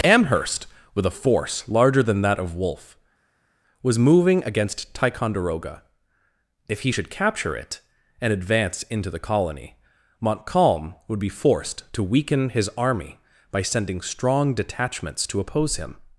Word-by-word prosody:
Amherst, - - +5 0.3
with - - 0
a - - +2
force - - 0
larger 130 +5 +6
than 110 -5 +1
that 100 -1 +2
of 90 -2 -6
Wolfe, 90 +1 -6 0.9
was 125 -2 +2
moving 175 +7 +7
against 105 -1 -3
Ticonderoga. 110 -10 -2 0.8
If 105 -1 -4
he 130 - +1
should 120 - -2
capture - - -1
it, - - -9 0.4
and 115 -3 +1
advance 105 +4 0
into 105 -4 -5
the 80 - -8
colony, 85 - -3 0.4
Montcalm 110 - +1
would 110 -2 -4
be 100 -1 -2
forced - - 0
to 115 - -2
weaken 135 +4 +1
his 110 -3 0
army 125 0 -2 0.3
by 100 - -1
sending 95 -3 -2
strong 135 +6 +1
detachments 125 0 -3
to 100 - -3
oppose 150 +10 -1
him. - - -11
110 Hz, 140 wpm, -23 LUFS, 100-130 Hz, 0.9 s, moving